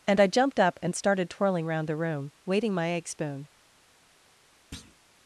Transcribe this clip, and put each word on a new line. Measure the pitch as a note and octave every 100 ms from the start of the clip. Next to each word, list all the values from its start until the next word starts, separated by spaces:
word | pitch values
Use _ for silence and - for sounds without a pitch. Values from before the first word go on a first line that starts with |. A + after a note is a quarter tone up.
| -
And | G3
I | G3
jumped | B3 C4+ -
up | F#3 -
and | E3+
started | - G3+ G3 F3
twirling | - G3 F3+
round | D#3+ D#3+ D#3
the |
room, | D#3 E3 D3 C#3+ _
waiting | - G3 A3+
my | F#3 E3
egg | F3 -
spoon. | - D3+ C#3 D3 _ _ _ _ _ _ _ _ _ _ _ _ - - _ _ _